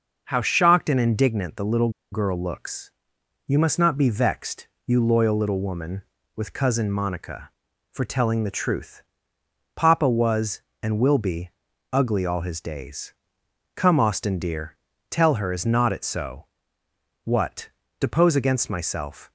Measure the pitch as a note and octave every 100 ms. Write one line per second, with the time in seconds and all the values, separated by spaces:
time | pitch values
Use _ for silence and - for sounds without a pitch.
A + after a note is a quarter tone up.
0 | _ _ - B2+ - - F3 F3 - C3
1 | A#2 G#2+ C3 A2 F2 - G#2 A#2 A#2 -
2 | _ G#2 G2+ F2+ F2+ D2+ - - - _
3 | _ _ _ _ - C#3+ D#3 - E3+ C#3+
4 | C3+ G#2 A#2 D2 - - - _ - B2
5 | A#2 A#2 A2+ G#2+ G#2 G2 G2 F2+ E2 F#2+
6 | - _ _ - G#2+ - C3 A#2 G#2 G2+
7 | G2+ F2+ - A#1 - _ _ _ _ -
8 | A2+ B2+ A#2 A2+ G#2+ - - E2+ - -
9 | _ _ _ _ _ _ _ - D#3+ E3
10 | C#3 A#2 A#2 A2 A2 - _ _ A2 G#2+
11 | C3 C#3+ G2+ E2+ F2 _ _ _ _ C3+
12 | B2 G#2 F2+ F2 F2 D#2+ E2 D2 C2 D2
13 | - _ _ _ _ _ _ - F#3 D#3
14 | A2 - G#2 F#2 F2 D#2+ D2+ _ _ _
15 | _ - E3 A#2 G2 F2+ A2+ A#2+ A#2+ G2
16 | - - C#2 C2+ - _ _ _ _ _
17 | _ _ - A#2 F2+ - - _ _ _
18 | B2+ D#3+ F3 C#3+ C3 C3 - F2+ - E2+
19 | D2 - -